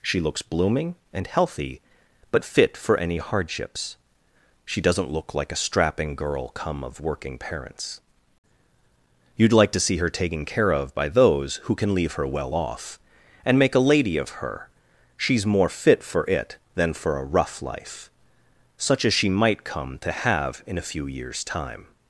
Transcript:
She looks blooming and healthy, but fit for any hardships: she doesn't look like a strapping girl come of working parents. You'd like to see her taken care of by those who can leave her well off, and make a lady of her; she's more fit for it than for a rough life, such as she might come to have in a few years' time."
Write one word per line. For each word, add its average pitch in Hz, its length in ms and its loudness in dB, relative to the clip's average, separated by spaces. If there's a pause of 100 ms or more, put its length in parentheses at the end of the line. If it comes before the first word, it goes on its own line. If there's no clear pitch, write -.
She - 180 -2
looks 78 220 -2
blooming 120 540 0 (180)
and 95 140 -6
healthy, 73 540 -2 (500)
but - 120 2
fit - 320 4
for - 220 2
any 85 200 -2
hardships: - 800 -4 (680)
she - 160 -4
doesn't 87 300 2
look 78 240 -6
like 73 160 -2
a - 100 -4
strapping 78 540 0
girl 69 320 -4
come 73 360 -8
of 64 160 -12
working 71 380 -6
parents. - 640 -10 (1300)
You'd 110 180 6
like 107 200 8
to 92 60 0
see 90 180 0
her 85 120 0
taken 80 360 -4
care 104 260 0
of 69 240 -2
by 73 140 -2
those 76 560 4
who 107 100 0
can 104 180 -2
leave 87 200 0
her 71 120 -4
well 69 300 -4
off, - 480 -6 (420)
and 127 160 4
make 135 160 4
a 131 100 6
lady 139 300 4
of 69 240 -4
her; 53 300 -8 (480)
she's 113 280 0
more 98 220 4
fit - 340 4
for - 240 -2
it 82 300 -2 (200)
than 85 180 2
for 76 240 -2
a 67 80 -6
rough 80 360 0
life, - 480 -12 (680)
such - 260 0
as 110 80 4
she - 160 2
might 104 380 2
come 67 320 -8
to - 140 -6
have 76 540 -2
in 90 120 -6
a 82 100 -6
few 73 180 -6
years' 65 380 -8
time." 82 440 -8 (220)